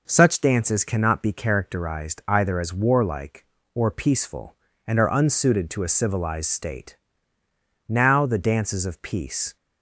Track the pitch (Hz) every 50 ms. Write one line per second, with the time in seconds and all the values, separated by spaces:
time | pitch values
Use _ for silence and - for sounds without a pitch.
0 | _ - - - 170 160 - - - 139 127 120 110 - 110 101 - - - 110
1 | 110 113 107 - - 110 101 - - 117 104 101 92 _ - 90 85 82 80 78
2 | 78 80 - - _ - 104 104 101 95 90 87 87 82 87 95 104 117 127 127
3 | 113 87 76 69 71 - - - _ _ _ _ _ _ _ 120 117 110 - -
4 | - 147 135 - - - - 64 55 52 _ _ _ _ _ _ _ - 113 113
5 | 113 80 95 139 151 151 - - - 131 110 104 85 82 - 104 90 85 - -
6 | 120 104 95 92 87 80 80 80 80 - - - - 82 69 62 - - - _
7 | _ _ _ _ _ _ _ _ _ _ _ _ _ _ _ _ _ - 110 120
8 | 123 131 139 143 147 127 117 98 85 110 113 113 104 - 98 95 90 95 82 _
9 | - - - 95 71 64 - - - - - _ _ _ _ _